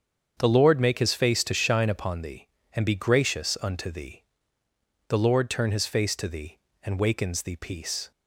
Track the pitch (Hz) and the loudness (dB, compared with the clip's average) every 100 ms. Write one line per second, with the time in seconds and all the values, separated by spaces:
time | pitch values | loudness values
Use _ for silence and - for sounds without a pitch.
0 | _ _ _ _ 120 120 147 147 123 120 | _ _ _ _ 4 6 6 6 2 2
1 | 120 - 123 117 - 123 - 113 110 98 | -2 2 0 2 -2 -2 0 2 0 -2
2 | 95 87 78 67 _ _ _ - 107 98 | -4 -6 -8 -12 _ _ _ -2 0 0
3 | - 127 135 - - - 101 92 95 85 | 4 4 2 -4 -6 -6 -6 -6 -8 -10
4 | 67 - _ _ _ _ _ _ _ _ | -12 -16 _ _ _ _ _ _ _ _
5 | _ 110 117 127 123 - 117 104 - 113 | _ 2 4 2 0 -2 0 0 0 0
6 | 104 - 95 80 76 _ _ _ - 95 | -2 -2 -6 -8 -12 _ _ _ -6 0
7 | 107 113 95 85 - 87 - 87 - - | 0 0 -2 -4 -6 -10 -10 -10 -6 -8
8 | - _ | -8 _